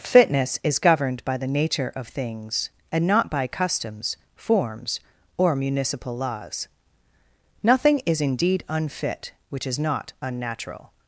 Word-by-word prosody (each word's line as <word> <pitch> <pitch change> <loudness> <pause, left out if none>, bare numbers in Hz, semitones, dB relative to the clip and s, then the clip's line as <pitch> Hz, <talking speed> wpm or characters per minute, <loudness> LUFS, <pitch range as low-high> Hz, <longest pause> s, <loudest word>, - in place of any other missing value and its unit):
Fitness 135 - +6
is 145 -3 +2
governed 140 -7 +4
by 130 0 -1
the 130 0 -5
nature 145 -1 0
of 130 -3 -7
things, 110 -3 -4 0.2
and 165 +1 +2
not 215 +4 +4
by 135 -4 -1
customs, 115 -9 -2 0.2
forms, 120 - 0 0.4
or 180 -4 +4
municipal 135 -2 -2
laws. 120 -4 -5 1.0
Nothing 260 +5 +6
is 160 -2 +2
indeed 160 +7 +1
unfit 155 -2 -4 0.2
which 135 0 -5
is 130 +2 -2
not 150 -2 -2
unnatural." 125 -3 -6
135 Hz, 130 wpm, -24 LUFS, 125-160 Hz, 1.0 s, Fitness